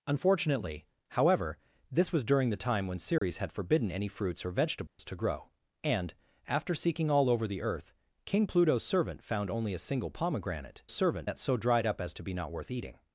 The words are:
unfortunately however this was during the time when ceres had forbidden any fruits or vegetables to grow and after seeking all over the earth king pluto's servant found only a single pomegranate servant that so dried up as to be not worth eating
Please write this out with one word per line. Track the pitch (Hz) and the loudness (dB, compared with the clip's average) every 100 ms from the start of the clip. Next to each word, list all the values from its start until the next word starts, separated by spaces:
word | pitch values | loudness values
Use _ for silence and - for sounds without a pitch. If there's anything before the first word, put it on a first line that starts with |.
| - | 0
unfortunately | 143 185 190 156 135 92 76 _ _ _ | 2 4 4 2 0 -2 -8 _ _ _
however | - 151 175 80 76 _ _ _ | 2 4 4 0 -6 _ _ _
this | 131 185 | 0 2
was | 160 | 0
during | 117 139 127 | 2 2 4
the | 104 | 0
time | 127 107 95 | 0 0 0
when | 90 | -2
ceres | - 165 92 - | 0 0 0 -2
had | 90 | -6
forbidden | - 92 156 107 | -6 0 2 2
any | 87 101 | -2 -4
fruits | - 95 87 | -2 -2 -2
or | 92 | -4
vegetables | 98 160 - - - | -2 -2 -2 -8 -10
to | - | -12
grow | 90 104 76 - _ _ _ | -4 -2 -2 -8 _ _ _
and | 151 107 87 - _ _ - | -2 0 -2 -8 _ _ -4
after | 143 - | -4 -2
seeking | 170 170 165 156 | 0 0 0 2
all | 143 131 | 4 4
over | 117 | 2
the | 107 95 | 0 -2
earth | 113 82 - _ _ _ | -2 -4 -8 _ _ _
king | - 202 208 | -2 0 2
pluto's | 175 165 123 | 4 4 4
servant | - 185 113 73 | 2 2 0 -4
found | - 107 98 | -4 -2 0
only | 113 110 | -2 -2
a | 92 | -2
single | - 135 - | -2 -2 -2
pomegranate | - 175 127 90 78 64 - - | -2 -2 0 -2 -4 -8 -14 -6
servant | - 185 98 76 | 0 2 2 -4
that | - | -2
so | - 123 | 0 0
dried | 117 120 110 | 2 2 2
up | - | -2
as | 90 | -4
to | - | -4
be | 85 | -6
not | 90 78 | -4 -4
worth | 82 78 | -6 -6
eating | 127 67 60 _ | -8 -8 -14 _